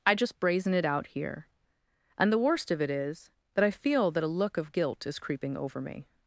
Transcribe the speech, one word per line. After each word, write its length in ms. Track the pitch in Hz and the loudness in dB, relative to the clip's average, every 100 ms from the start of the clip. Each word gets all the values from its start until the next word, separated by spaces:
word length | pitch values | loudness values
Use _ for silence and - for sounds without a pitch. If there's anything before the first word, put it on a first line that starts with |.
I 100 | - | 4
just 240 | 208 240 - | 2 0 0
brazen 340 | 180 180 185 | 0 2 2
it 100 | 185 | 2
out 220 | 160 143 - | 2 -2 -4
here; 400 | 139 143 - - _ _ _ _ _ _ - | -8 -8 -10 -14 _ _ _ _ _ _ 0
and 140 | 202 | 2
the 60 | 220 | 4
worst 320 | 254 330 - | 2 0 -2
of 120 | 160 | -2
it 100 | 147 | 0
is, 400 | 143 143 160 - _ _ | -2 -4 -8 -16 _ _
that 80 | - | 0
I 80 | 208 | 0
feel 400 | - 285 285 190 | 2 0 2 2
that 120 | 160 | 2
a 40 | 156 | 0
look 300 | 170 208 - | 0 -2 -2
of 180 | 156 | -2
guilt 340 | - 151 - 131 | 0 0 -2 -8
is 140 | - | -8
creeping 360 | - 139 139 135 | -6 -4 -4 -4
over 240 | 139 135 | -6 -6
me. 280 | 135 - 143 _ | -10 -12 -16 _